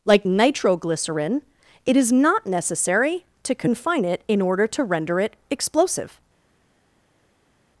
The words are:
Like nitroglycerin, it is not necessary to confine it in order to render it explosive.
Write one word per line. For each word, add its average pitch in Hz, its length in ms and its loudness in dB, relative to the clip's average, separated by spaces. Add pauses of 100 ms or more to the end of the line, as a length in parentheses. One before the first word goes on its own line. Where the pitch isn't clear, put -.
Like 208 200 4
nitroglycerin, 185 1160 0 (440)
it 254 120 2
is 247 160 4
not 311 340 2
necessary 190 800 -2 (180)
to 262 120 -2
confine 240 500 -2
it 175 220 -4
in 202 160 2
order 185 240 2
to 277 180 -4
render 170 360 -2
it 214 160 -4 (140)
explosive. - 760 -2 (1600)